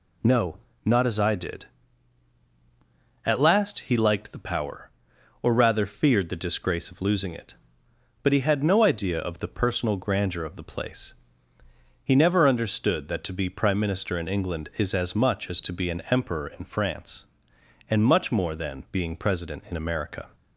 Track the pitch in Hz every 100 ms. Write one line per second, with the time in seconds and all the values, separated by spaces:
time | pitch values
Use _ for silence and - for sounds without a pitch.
0 | _ _ 113 123 90 - _ _ - 120
1 | 123 107 104 101 80 - - _ _ _
2 | _ _ _ _ _ _ _ _ _ _
3 | _ _ - 110 147 202 202 - - 117
4 | 110 107 - - - 85 73 - - _
5 | _ _ _ _ 123 117 117 107 98 -
6 | 151 110 87 85 87 - - 85 - -
7 | 98 101 95 85 - - _ _ _ _
8 | _ _ 139 139 131 143 151 208 208 110
9 | 98 82 87 87 - - 123 - 113 101
10 | - 98 101 87 80 82 - - - -
11 | - - _ _ _ _ - - _ _
12 | - 135 165 175 147 123 113 - 104 82
13 | 73 85 - 92 92 - 104 98 104 92
14 | - 87 85 101 92 82 78 - 98 95
15 | 90 107 127 98 - 87 - 87 90 85
16 | - 127 - 80 71 - - - 101 -
17 | - - _ _ _ _ _ _ - 110
18 | 113 175 - 110 85 80 76 67 - 95
19 | 85 82 104 90 82 78 - 82 80 82
20 | 73 - - _ _